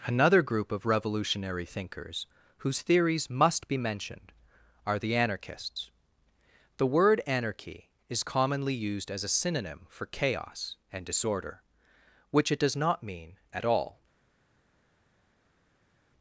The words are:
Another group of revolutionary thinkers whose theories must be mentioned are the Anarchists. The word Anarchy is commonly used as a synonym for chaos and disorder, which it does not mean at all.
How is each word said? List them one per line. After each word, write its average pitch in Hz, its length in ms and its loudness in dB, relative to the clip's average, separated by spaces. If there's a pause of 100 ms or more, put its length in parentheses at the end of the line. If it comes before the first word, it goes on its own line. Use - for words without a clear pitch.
Another 147 360 6
group 110 300 -2
of 107 160 -2
revolutionary 104 760 0
thinkers - 600 -8 (320)
whose 135 240 -2
theories 165 480 2
must 147 380 2
be 139 100 -2
mentioned 110 540 -6 (520)
are 104 140 0
the 110 180 0
Anarchists. - 760 -2 (840)
The 135 100 2
word 185 400 4
Anarchy 113 640 -6 (180)
is 120 140 -2
commonly 135 540 0
used 104 360 -4
as 101 140 -6
a 98 40 -6
synonym 95 600 -2
for - 160 -8
chaos - 720 -4 (160)
and 92 120 -8
disorder, 98 580 -2 (680)
which 147 200 4
it 147 100 0
does 143 180 2
not 156 260 0
mean 90 360 -12 (160)
at 92 100 -4
all. 101 360 0 (2250)